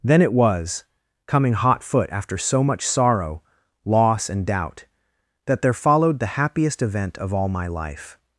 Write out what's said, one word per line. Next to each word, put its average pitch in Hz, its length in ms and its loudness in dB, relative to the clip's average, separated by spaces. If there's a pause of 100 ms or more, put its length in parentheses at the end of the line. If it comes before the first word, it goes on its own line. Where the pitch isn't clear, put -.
Then 151 180 6
it 127 120 4
was, 98 520 0 (420)
coming 135 260 2
hot 113 300 0
foot - 280 0
after 95 260 -8
so 135 260 0
much 135 220 -2
sorrow, 101 560 0 (440)
loss 110 440 2
and 98 160 -2
doubt, 92 400 -6 (640)
that 131 140 0
there 127 120 2
followed 151 460 2
the 110 180 -6
happiest 151 460 -2
event 101 360 -2
of 98 160 -4
all 95 140 -2
my 92 180 -2
life. 80 540 -10 (180)